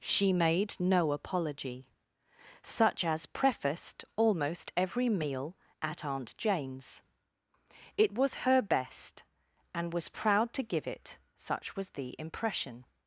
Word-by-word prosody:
She 195 -1 +5
made 180 +3 +3
no 180 -4 +3
apology, 145 -5 -4 0.7
such 220 -6 +4
as 160 -1 +1
prefaced 170 - 0
almost 175 -8 +2
every 215 +8 +1
meal 150 -4 -2 0.3
at 155 0 -3
Aunt 135 -4 -2
Jane's. 135 - -2 1.0
It 430 -1 +5
was 265 0 +1
her 260 0 +6
best, 130 - 0 0.5
and 170 0 -3
was 170 -1 +1
proud 220 +2 +2
to 265 - +1
give 225 - -3
it - - -7 0.2
such - - -4
was 195 -1 -3
the 130 -3 -8
impression. 155 - -3
170 Hz, 125 wpm, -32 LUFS, 145-210 Hz, 1.0 s, her